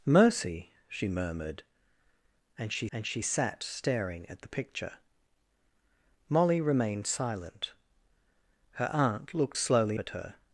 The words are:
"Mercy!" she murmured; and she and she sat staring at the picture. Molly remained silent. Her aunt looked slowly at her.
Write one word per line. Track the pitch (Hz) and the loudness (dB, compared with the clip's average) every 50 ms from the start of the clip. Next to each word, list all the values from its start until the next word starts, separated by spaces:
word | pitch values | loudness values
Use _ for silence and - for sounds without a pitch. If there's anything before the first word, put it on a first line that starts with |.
| _ | _
"Mercy!" | 139 143 180 220 240 226 - - 90 82 82 - - _ _ _ _ | 8 8 10 8 8 6 2 -4 -4 -6 -6 -10 -14 _ _ _ _
she | - - 110 | -6 -4 -2
murmured; | 98 90 90 90 85 82 82 80 78 76 - - _ _ _ _ _ _ _ _ _ _ _ _ _ _ _ _ _ _ | -2 0 0 -2 -2 -4 -4 -6 -6 -8 -10 -16 _ _ _ _ _ _ _ _ _ _ _ _ _ _ _ _ _ _
and | - 113 107 - | -8 -6 -6 -4
she | - 120 101 | -6 -6 -6
and | - 113 107 | -6 -6 -6
she | - - 117 | -6 -6 -4
sat | 107 - - - 135 107 - - | -4 -2 0 0 0 0 -2 -6
staring | - - - - - 143 127 113 98 92 85 85 87 | -10 -10 -10 -4 -2 0 0 0 -2 -4 -6 -10 -12
at | - 92 - | -14 -16 -16
the | - - | -16 -8
picture. | - - 131 - _ - - - - - _ _ _ _ _ _ _ _ _ _ _ _ _ _ _ _ _ _ _ _ _ _ _ _ _ _ | -8 -8 -8 -6 _ -10 -10 -10 -12 -16 _ _ _ _ _ _ _ _ _ _ _ _ _ _ _ _ _ _ _ _ _ _ _ _ _ _
Molly | 147 160 175 175 170 170 | 2 4 4 4 2 2
remained | 156 151 143 127 117 107 104 104 98 | 2 2 2 2 2 0 -2 -4 -4
silent. | - - - 131 117 110 95 87 82 _ - - - - _ _ _ _ _ _ _ _ _ _ _ _ _ _ _ _ _ _ _ | -4 -4 -2 -2 -4 -4 -6 -8 -12 _ -10 -10 -10 -10 _ _ _ _ _ _ _ _ _ _ _ _ _ _ _ _ _ _ _
Her | _ - 123 - | _ -4 -2 0
aunt | - 151 139 120 104 107 151 - | 2 2 2 2 2 -2 -6 -6
looked | - 117 135 127 - | -2 -2 -2 0 -2
slowly | - - - 131 117 110 107 107 113 | -6 2 4 4 4 4 2 0 -4
at | - - | -4 -6
her. | - 92 - - - _ _ _ | -8 -8 -8 -10 -14 _ _ _